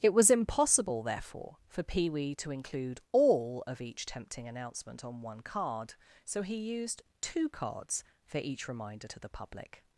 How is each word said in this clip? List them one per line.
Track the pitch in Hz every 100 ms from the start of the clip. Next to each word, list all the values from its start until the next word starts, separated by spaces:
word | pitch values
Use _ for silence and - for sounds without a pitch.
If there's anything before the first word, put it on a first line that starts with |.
It | 214
was | 202 214
impossible, | 240 220 - 302 - 190 117
therefore, | 113 107 - - - - _
for | -
Pee | 165 190 175
wee | 151 143
to | 143 156
include | 135 131 139 127 127 _
all | 247 285 160 117 123 -
of | 127
each | 120 - -
tempting | 123 110 - 120
announcement | 120 120 - - 120
on | 123 120
one | 113 110
card, | - 208 170 113 117 - _ _
so | - 208
he | 190
used | 220 220 233 233 - _ _
two | - 339 311
cards | - 113 98 - - - _
for | _ 151
each | 143 131 -
reminder | 120 104 107 117
to | -
the | 107
public. | - 101 101 - - _